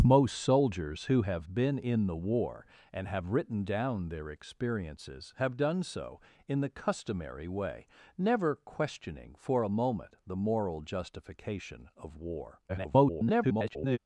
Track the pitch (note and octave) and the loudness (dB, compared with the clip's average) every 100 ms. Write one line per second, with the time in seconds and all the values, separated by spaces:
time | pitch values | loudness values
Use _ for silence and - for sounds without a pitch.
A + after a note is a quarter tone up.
0 | B2 C3+ C3+ - - C3 C3+ F#2 D2+ D#2+ | 10 8 8 2 4 6 6 0 -4 -6
1 | - C3 G2 F2 D#2+ F#2 C3 C#3 A#2+ A#2 | 2 2 4 -2 -4 -2 0 0 0 2
2 | G2 E2 F#2 A#2+ E2 - - - - - | 2 0 0 0 -2 -6 -16 -20 -12 -8
3 | F#2+ G2 F2 B2 - G#2+ F#2+ G2+ C3 A2 | -4 -6 0 -2 0 -4 -2 -2 -2 -2
4 | E2+ E2 D2+ D2+ - - A#2+ A2 E2 - | -4 -6 -8 -12 -16 -6 -2 -2 -4 -10
5 | - C2+ - - C3 B2 D3 F3+ F3 G2 | -14 -14 -16 -4 -4 0 0 0 -4 -6
6 | B1 - - _ - C#3 C#3 - - - | -10 -12 -20 _ -4 -2 -2 -2 -4 -4
7 | - F#2+ C#2+ C2 F2 G2 F#2 A#1 - - | -4 -6 -6 -8 -6 -4 -4 -6 -16 -20
8 | - - G3 A#3+ E3 C3 - - D3+ - | -18 -2 0 2 2 0 -8 -4 -4 -4
9 | - C#2+ A#1+ B1 - B2+ G#2 G#2+ B2+ G#2+ | -10 -12 -14 -12 0 2 2 2 2 0
10 | - - - F#2 G#2 A2+ G2+ D#2+ D#2 F#2+ | -6 -18 -8 -2 2 2 0 -4 -4 -6
11 | F#2 F#2+ - F2+ - G2+ - - - - | -6 -10 -14 -10 -6 -6 -8 -16 -18 -16
12 | D#2 D2+ E2+ D#2+ A#1 - - F#2+ F2+ C3 | -14 -8 -6 -6 -8 -14 -8 -6 4 6
13 | C#3+ D#2+ A#2 A#3 F3 A2 A2 - C3+ B2+ | 6 4 2 4 2 0 -2 -4 -2 -2